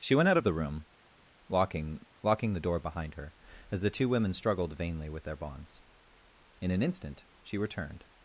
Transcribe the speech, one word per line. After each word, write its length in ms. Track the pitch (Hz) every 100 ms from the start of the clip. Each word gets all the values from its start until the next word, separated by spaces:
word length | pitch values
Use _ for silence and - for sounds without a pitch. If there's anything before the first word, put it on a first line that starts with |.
She 140 | -
went 120 | 135 180
out 100 | 170
of 100 | 110
the 80 |
room, 320 | 80 76 76 - - - - - - -
locking 580 | 92 95 80 78 76 - _
locking 320 | 107 107 113
the 140 | 95 87
door 140 | 85
behind 340 | 80 82 78
her 180 | 76 76 - - - -
as 100 | 98
the 100 | 101
two 180 | - 131
women 240 | 123 104
struggled 440 | 90 113 92 85 76
vainly 320 | 85 80 78
with 160 | 78
their 140 | - 78
bonds. 460 | 76 67 76 - - - - - - - - -
In 80 | 92
an 100 | 92
instant 460 | 147 175 73 71 - -
she 160 | - 101
returned. 480 | 107 - 76 101 - -